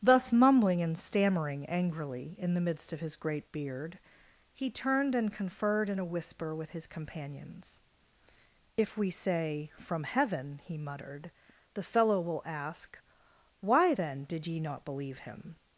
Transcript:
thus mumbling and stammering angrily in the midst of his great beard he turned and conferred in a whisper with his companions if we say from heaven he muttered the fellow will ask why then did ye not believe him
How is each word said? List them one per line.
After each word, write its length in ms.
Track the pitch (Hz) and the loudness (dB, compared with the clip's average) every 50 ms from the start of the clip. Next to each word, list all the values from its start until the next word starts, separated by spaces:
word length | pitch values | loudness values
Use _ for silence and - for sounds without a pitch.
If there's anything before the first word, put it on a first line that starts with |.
| - | 10
thus 280 | 247 254 254 - - | 8 8 8 6 4
mumbling 500 | 240 233 254 269 269 254 214 190 180 175 | 6 8 8 10 8 8 8 6 4 4
and 160 | 170 165 160 | 2 0 -2
stammering 680 | - - - - 202 196 202 190 170 156 147 139 143 139 | -2 -4 0 2 4 4 4 4 2 0 -2 -4 -6 -6
angrily 680 | - 170 180 180 175 156 165 151 139 127 123 139 151 185 - | -2 0 0 0 0 0 -2 -4 -4 -4 -6 -8 -8 -8 -4
in 140 | 196 175 175 | -2 0 0
the 80 | 175 | 2
midst 300 | 175 175 160 - - - | 2 0 -2 -2 -6 -10
of 80 | 165 147 | -8 -6
his 160 | 165 156 - | -6 -8 -8
great 360 | - - 156 151 147 - _ | -4 -4 -2 -2 -2 -6 _
beard 480 | - 156 147 139 131 131 147 165 175 - _ - - - - - _ _ _ _ _ | -8 -6 -6 -4 -6 -6 -8 -10 -12 -16 _ -20 -20 -20 -20 -20 _ _ _ _ _
he 160 | - 269 254 | -6 -6 -6
turned 460 | - - - 269 269 269 277 277 254 | -6 -4 -2 0 0 2 2 2 0
and 160 | 247 226 208 | 0 0 -2
conferred 580 | - - 202 180 - - 214 208 208 214 214 196 | -2 -4 -8 -8 -4 -2 0 2 2 2 0 0
in 100 | 202 190 | -2 -2
a 60 | 185 | -4
whisper 500 | 170 175 170 165 - - - 165 156 156 | -2 -4 -4 -4 -6 -10 -8 -6 -6 -4
with 160 | 156 160 - | -6 -8 -8
his 160 | - 165 156 | -8 -10 -10
companions 920 | - - 165 156 - - 165 143 143 143 139 143 - - - - - - - _ _ _ _ _ _ _ _ _ - _ _ _ _ _ _ _ _ _ | -8 -10 -10 -10 -8 -8 -10 -8 -8 -10 -12 -12 -14 -14 -16 -16 -18 -18 -20 _ _ _ _ _ _ _ _ _ -20 _ _ _ _ _ _ _ _ _
if 200 | - 220 - - | -2 -2 -2 0
we 120 | 214 208 185 | -2 -2 -2
say 640 | 170 - - 196 175 165 165 156 151 151 151 151 - | -2 -2 0 0 0 2 0 -2 -2 -4 -6 -10 -14
from 260 | - - - 175 160 143 | -18 -8 -4 -4 -4 -4
heaven 580 | - - 240 285 220 185 135 127 143 143 143 - | 0 2 2 2 2 0 -4 -4 -8 -10 -12 -10
he 140 | - 165 | -10 -8
muttered 540 | 151 151 143 143 135 - - 143 143 156 175 _ _ _ - _ _ _ _ _ | -6 -6 -8 -8 -8 -10 -12 -12 -12 -14 -16 _ _ _ -20 _ _ _ _ _
the 100 | 208 180 | -8 -8
fellow 360 | - - 233 226 220 208 190 | 2 4 4 6 6 4 2
will 220 | 170 175 160 - - | 2 0 -4 -4 -4
ask 540 | 165 160 151 143 151 170 - - - - - _ _ _ _ _ _ _ _ _ _ _ _ | -6 -8 -6 -6 -8 -8 -10 -16 -18 -20 -20 _ _ _ _ _ _ _ _ _ _ _ _
why 340 | - 196 240 302 359 359 | 2 4 6 6 6 6
then 340 | 285 202 170 147 135 139 139 | 4 2 0 -2 -4 -6 -6
did 220 | - 170 160 156 | -4 -4 -4 -4
ye 140 | 170 165 165 | -4 -4 -2
not 240 | 156 147 139 - _ | -2 -4 -4 -6 _
believe 360 | 147 139 139 143 135 127 - | -6 -6 -4 -6 -6 -8 -10
him 360 | - 120 113 - - - 160 _ _ _ _ | -12 -12 -12 -12 -14 -16 -16 _ _ _ _